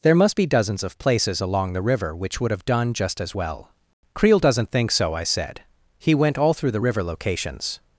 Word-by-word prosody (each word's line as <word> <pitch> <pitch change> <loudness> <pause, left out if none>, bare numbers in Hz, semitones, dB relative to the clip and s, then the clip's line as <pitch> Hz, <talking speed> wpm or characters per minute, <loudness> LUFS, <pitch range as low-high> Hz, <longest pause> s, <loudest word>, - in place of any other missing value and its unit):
There 160 +1 +7
must 200 +4 +5
be 200 -3 +1
dozens 110 - +1
of 95 -2 -8
places 110 -8 +1
along 95 -1 -2
the 90 - -3
river 105 -9 -1
which 95 +2 -6
would 120 -2 -1
have 100 -3 -5
done 120 -2 0
just 95 -4 -3
as 95 +4 -7
well."" 80 -8 -7 0.4
Creel 210 0 +6
doesn't 130 - +2
think 120 -4 0
so," 80 - +2
I 80 - -5
said." - - -2 0.4
He 160 - +2
went 150 -1 +2
all 150 +3 +4
through 145 -5 -3
the 110 +3 -2
river 120 -4 0
locations." 85 -3 -5
115 Hz, 220 wpm, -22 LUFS, 95-140 Hz, 0.4 s, There